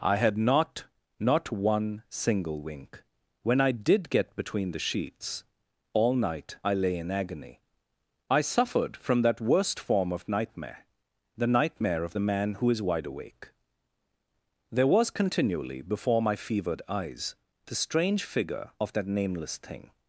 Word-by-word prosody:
I 100 +2 +4
had 105 0 +3
not, 130 +9 +2 0.3
not - - +2
one 105 +1 0
single 90 -11 -1
wink. 75 -3 -12 0.4
When 125 +4 +4
I 135 -1 +5
did 130 - +2
get - - +1
between 95 -4 -3
the 80 - -6
sheets, - - -3 0.5
'all 115 +4 +4
night 90 - -2
I 100 0 +2
lay 95 -2 +1
in 85 +2 -5
agony,' 95 -2 -5 0.7
I - - +5
suffered 240 +12 +1
from 125 -2 +2
that 115 -1 +3
worst 135 - +3
form 95 -3 +1
of 90 0 -6
nightmare, 105 +2 -5 0.5
the 120 - +1
nightmare 120 - +2
of 85 +3 -7
the 100 -1 -1
man 100 +2 -1
who 120 - +5
is 115 -3 +2
wide 85 -4 -1
awake. - - -12 1.2
There 130 +3 +4
was 225 +8 +5
continually 65 - -1
before 110 - +1
my 105 -2 +1
fevered 105 -4 -3
eyes - - -4 0.3
the - - -8
strange 195 +5 +2
figure - - -4
of - - -3
that 100 -2 -2
Nameless 95 -5 -2
Thing. - - -14
105 Hz, 150 wpm, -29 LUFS, 95-120 Hz, 1.2 s, I